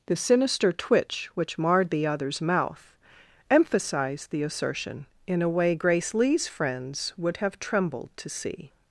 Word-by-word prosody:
The 180 - +1
sinister 245 +1 +4
twitch - - 0
which 170 -2 -4
marred 175 +2 +3
the 155 -1 0
other's 145 -1 -3
mouth 175 +2 -1 0.5
emphasized 185 - +2
the 155 -2 -2
assertion 150 -1 -5 0.2
in 180 -2 0
a 170 - +2
way 175 0 +2
Grace 175 +4 +1
Lee's 270 +9 +3
friends 135 -1 -4
would 170 -1 -2
have 200 -2 -3
trembled 195 -6 -2
to - - -10
see. - - -8
175 Hz, 150 wpm, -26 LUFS, 155-200 Hz, 0.5 s, sinister